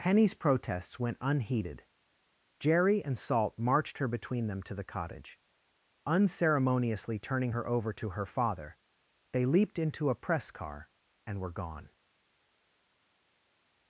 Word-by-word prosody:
Penny's 200 Hz, +3 st, +6 dB
protests 125 Hz, -, 0 dB
went 120 Hz, -1 st, -2 dB
unheeded. 125 Hz, -7 st, -1 dB, 0.8 s
Jerry 180 Hz, +7 st, +4 dB
and 135 Hz, -3 st, -1 dB
Salt 110 Hz, -1 st, 0 dB
marched 130 Hz, +6 st, +2 dB
her 135 Hz, -, +1 dB
between 120 Hz, 0 st, -3 dB
them 95 Hz, -2 st, -5 dB
to -, -, -9 dB
the 100 Hz, 0 st, -6 dB
cottage. -, -, -9 dB, 0.7 s
Unceremoniously 130 Hz, -, +3 dB
turning 130 Hz, +2 st, -1 dB
her 120 Hz, 0 st, -3 dB
over 120 Hz, -2 st, 0 dB
to 110 Hz, 0 st, -6 dB
her 100 Hz, +2 st, -4 dB
father, 95 Hz, -, -2 dB, 0.6 s
they 125 Hz, 0 st, +2 dB
leaped 180 Hz, +12 st, +4 dB
into 155 Hz, -3 st, 0 dB
a 125 Hz, -, +2 dB
press -, -, -2 dB
car, -, -, -11 dB, 0.4 s
and 100 Hz, -3 st, -6 dB
were 95 Hz, -1 st, -5 dB
gone. 85 Hz, -4 st, -9 dB
120 Hz, 130 wpm, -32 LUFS, 105-145 Hz, 0.8 s, Penny's